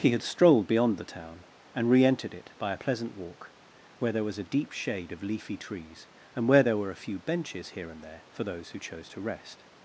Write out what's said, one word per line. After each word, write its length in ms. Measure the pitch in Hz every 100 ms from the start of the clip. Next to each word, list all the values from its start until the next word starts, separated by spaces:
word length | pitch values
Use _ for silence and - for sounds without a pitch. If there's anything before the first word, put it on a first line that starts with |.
He 120 | 139
had 100 | 117
strolled 420 | - - 175 127
beyond 320 | 95 113 120 101
the 80 |
town, 400 | - 92 82 85 - - -
and 120 | 127 117
re 160 | 127
entered 300 | 131 131 110
it 200 | 87 - -
by 160 | 104
a 40 |
pleasant 400 | 95 - 117 117
walk, 380 | 98 87 - - - - - - -
where 160 | 117
there 100 | 110
was 160 | 107 101
a 60 |
deep 260 | 90 139 151
shade 400 | - - 101 87
of 120 | 87
leafy 340 | 101 107 - 101
trees, 500 | - 98 80 82 - - - -
and 100 | 117
where 160 | 139
there 160 | 120 107
were 140 | 98
a 140 | 87 -
few 120 | 98
benches 520 | - 170 147 92 85
here 200 | 101 82
and 140 | 80
there 220 | 78 80 -
for 140 | -
those 260 | 104 87 82
who 100 | 98
chose 300 | - 82 80
to 140 | -
rest. 420 | 104 90 - - - -